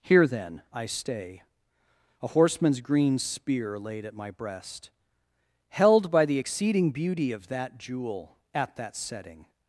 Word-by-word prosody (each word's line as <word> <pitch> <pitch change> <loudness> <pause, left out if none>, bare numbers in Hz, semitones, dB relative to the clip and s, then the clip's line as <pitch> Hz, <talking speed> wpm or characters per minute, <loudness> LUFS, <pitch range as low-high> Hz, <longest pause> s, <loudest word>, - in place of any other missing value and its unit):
Here, 180 -3 +8
then, 95 - -8
I - - -7
stay; 90 0 -7 0.8
a - - -5
horseman's 160 -4 +4
green 140 0 +2
spear 115 -5 -3
laid 110 +1 -9
at 110 - -11
my 105 -1 -11
breast; 95 -2 -11 0.8
held 210 -2 +6
by 160 -2 +6
the 140 -2 0
exceeding 190 - +1
beauty 155 -2 -2
of 100 -5 -10
that 130 -1 -7
jewel 125 0 -9 0.2
at - - -3
that - - -10
setting. 80 -1 -9
130 Hz, 145 wpm, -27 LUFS, 105-160 Hz, 0.8 s, Here